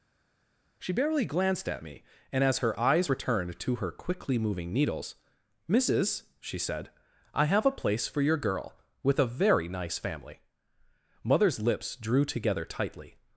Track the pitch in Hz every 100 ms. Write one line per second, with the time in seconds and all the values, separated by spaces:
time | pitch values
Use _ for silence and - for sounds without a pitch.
0 | _ _ _ _ _ _ _ _ - 180
1 | 302 311 165 156 190 190 - 71 78 69
2 | _ - _ 135 135 127 117 104 123 160
3 | 180 135 - 110 90 - - 120 92 -
4 | - 180 - 123 110 92 85 107 139 78
5 | - - _ _ _ _ - 220 254 120
6 | 196 - - _ - 90 - 78 - _
7 | _ _ _ - 151 202 269 269 107 110
8 | - 147 143 156 120 95 - - _ _
9 | 131 139 123 123 208 127 85 92 90 -
10 | 101 78 67 76 _ _ _ _ _ _
11 | _ _ 110 147 196 120 110 104 - -
12 | 110 131 143 120 107 90 80 - 104 -
13 | 76 - _